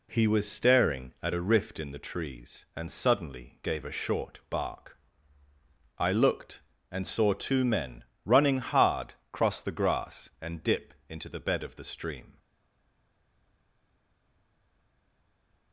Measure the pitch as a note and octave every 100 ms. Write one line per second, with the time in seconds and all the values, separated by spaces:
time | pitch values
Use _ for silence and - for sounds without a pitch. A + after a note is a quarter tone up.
0 | _ A#2 A2 G#2+ G2+ - B2 B2+ F#2 C2+
1 | B1+ _ F2 F2 F2+ A2 - - D2 C#2
2 | - F2 D#2 B1 A#1+ - _ - E2 -
3 | B2+ A#2 D#2+ C2 A#1+ _ F#2 D#2 C#2 -
4 | - F#2+ C2 - _ D#2+ C2+ G#1+ - -
5 | _ _ _ _ _ _ _ _ _ _
6 | F2+ G2+ C3 - - - _ _ _ F#2+
7 | F#2+ - G#2 F#2+ - C3 B2+ G#2 C2+ A#1
8 | - _ F2+ B2+ D3 C3 A#2+ C#3 G#2+ C#2
9 | B1 - _ - A2 - - E2+ F#2+ C#2+
10 | - - - _ E2 E2 A#2 G#2 - -
11 | _ D#2+ D#2+ E2 F#2+ F2 D2 - C#2+ -
12 | E2+ C#2 A1+ _ _ _ _ _ _ _
13 | _ _ _ _ _ _ _ _ _ _
14 | _ _ _ _ _ _ _ _ _ _
15 | _ _ _ _ _ _ _